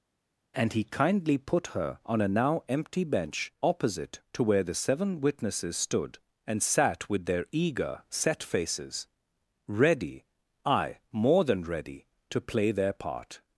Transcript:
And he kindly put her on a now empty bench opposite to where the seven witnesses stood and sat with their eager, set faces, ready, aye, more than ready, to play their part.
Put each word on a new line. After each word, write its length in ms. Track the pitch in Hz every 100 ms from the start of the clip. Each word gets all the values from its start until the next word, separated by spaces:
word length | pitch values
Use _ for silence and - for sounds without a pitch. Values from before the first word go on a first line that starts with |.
| _ _ _ _ _
And 160 | - 117
he 140 | 110
kindly 520 | 104 - 151 202 156 139
put 300 | - 175 -
her 320 | 101 76 -
on 160 | - 113
a 80 | 98
now 340 | 101 135 160 -
empty 340 | 135 - 185
bench 500 | 170 117 78 - - _
opposite 600 | 151 180 127 87 71 - _
to 100 | -
where 200 | 110 101
the 120 | 87
seven 440 | 82 - 139 202 170
witnesses 560 | 139 - 107 - 87
stood 440 | - - 110 69 - _ _ -
and 160 | 107
sat 460 | - - 135 85 -
with 160 | 101
their 200 | 87 90 87
eager, 520 | 151 175 120 76 67 _
set 320 | - 160 156
faces, 680 | - 95 82 - 67 - - _ _ _ _ _ -
ready, 580 | 104 147 151 - - _ _ _ _
aye, 340 | - 123 71 - _
more 320 | 107 120 180
than 200 | 143 95
ready, 420 | 82 80 69 67 _ _ _
to 100 | -
play 300 | - 117 107
their 240 | 98 98
part. 480 | - 80 62 - - _